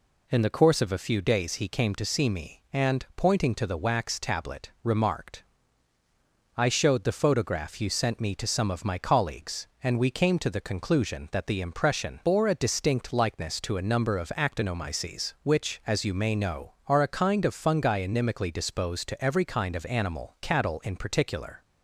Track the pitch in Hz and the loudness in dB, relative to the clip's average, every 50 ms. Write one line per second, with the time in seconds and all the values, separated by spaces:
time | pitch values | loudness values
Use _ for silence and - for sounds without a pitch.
0 | _ _ _ _ _ _ - 123 110 104 - - 160 160 156 - 127 90 95 90 | _ _ _ _ _ _ 2 4 4 2 6 8 8 8 8 4 2 0 -2 -4
1 | - - 117 101 90 - 117 101 87 85 - - 107 95 - - 120 107 98 - | 0 0 0 0 2 2 2 2 0 -2 -4 -4 -6 -4 0 0 0 0 0 -2
2 | 107 - - - 147 120 101 87 76 - - _ _ _ - 139 135 131 131 127 | -4 -4 0 0 2 0 0 -2 -6 -10 -14 _ _ _ -2 0 0 2 0 -2
3 | - - _ - - 180 202 185 - 131 104 - 120 87 92 78 85 113 117 117 | -4 -8 _ 2 2 4 4 4 2 0 0 0 -2 -2 -2 0 0 0 0 0
4 | - - - - - - 101 82 - 67 65 - - - _ _ - 117 110 107 | -2 -4 -6 -6 -2 -2 -2 -2 -2 -6 -10 -10 -12 -18 _ _ 0 0 2 4
5 | 110 104 85 - - - - - _ _ _ _ _ _ _ _ _ _ _ _ | 2 2 0 -2 -10 -18 -20 -20 _ _ _ _ _ _ _ _ _ _ _ _
6 | _ _ _ _ _ _ _ _ _ _ _ - 120 123 - - - 151 135 120 | _ _ _ _ _ _ _ _ _ _ _ 0 2 2 2 4 4 4 4 4
7 | - 117 - - - 147 139 120 104 - 95 78 76 - - - 107 95 - - | 2 -2 0 2 4 4 4 4 2 -2 -4 -4 -4 -8 -6 -4 -2 -2 0 0
8 | - 120 113 - 113 101 92 - - - - - 113 101 92 82 - 104 90 90 | 0 -2 -2 -2 -4 -4 -2 -4 -4 -4 0 0 0 0 0 -2 -2 -4 -4 -2
9 | - - 151 123 101 78 69 - - - - - - _ _ _ - 131 123 117 | 2 4 4 4 4 2 -4 -10 -12 -12 -12 -12 -12 _ _ _ -2 0 2 2
10 | 123 131 - - 180 180 185 165 - 117 87 101 - - 98 90 - - 170 147 | 0 0 2 2 2 2 2 2 0 -2 -4 -4 -4 -4 -6 -6 0 2 2 2
11 | 107 - - 69 71 - - 95 - - 107 95 90 87 85 - - 151 135 - | 2 0 -4 -8 -8 -6 -6 -6 -2 -2 -4 -2 -2 -6 -4 0 0 0 2 0
12 | - 78 65 - _ 170 185 208 220 220 180 - - - - - - 156 139 120 | -6 -8 -10 -2 _ 2 2 4 2 2 0 0 0 0 0 0 0 0 0 0
13 | - - - 120 117 110 - - 160 156 - - - - 107 92 90 104 117 120 | -2 -2 0 0 0 0 0 -6 -8 -6 -6 -8 -4 -4 -4 -2 0 0 0 0
14 | 117 113 104 90 87 - - - 151 139 - - 113 95 87 85 76 73 78 - | 2 0 0 -2 -4 -6 -4 -2 -4 -2 -2 -2 -2 -2 -4 -6 -6 -6 -6 -6
15 | - 85 - - - - - _ _ 139 151 151 - - - - _ - 107 101 | -6 -8 -8 -8 -8 -8 -10 _ _ 2 2 2 0 -4 -10 -6 _ -2 -2 0
16 | - 107 90 95 107 110 110 104 101 92 78 69 62 - _ _ _ - 139 147 | 0 -2 -2 0 0 0 0 0 0 -2 -2 -6 -10 -14 _ _ _ 0 2 2
17 | 147 - - - 185 190 202 208 170 135 - - - 160 156 156 - 127 107 98 | 2 0 0 0 2 2 2 2 0 0 -2 0 0 2 2 4 2 2 2 2
18 | 92 95 107 120 120 113 107 - 104 87 82 95 - - - - 92 85 87 87 | 0 0 0 2 0 0 0 0 -4 -2 -2 -4 -6 -4 -2 -2 -2 -2 -2 -6
19 | - - - - 131 135 139 185 180 - - 120 98 90 85 87 - 80 123 117 | -6 -8 -6 -2 -2 0 2 0 0 0 0 -2 -2 0 -2 -4 -4 -2 0 0
20 | 101 92 82 71 60 - _ _ - - 170 143 110 92 78 80 - 104 92 - | 0 0 -2 -6 -10 -12 _ _ -2 0 0 2 2 0 -2 -4 -6 -6 -6 -6
21 | - 104 - - 139 - - 78 - - - - _ _ _ _ | -6 -2 0 0 0 0 -4 -8 -8 -10 -14 -18 _ _ _ _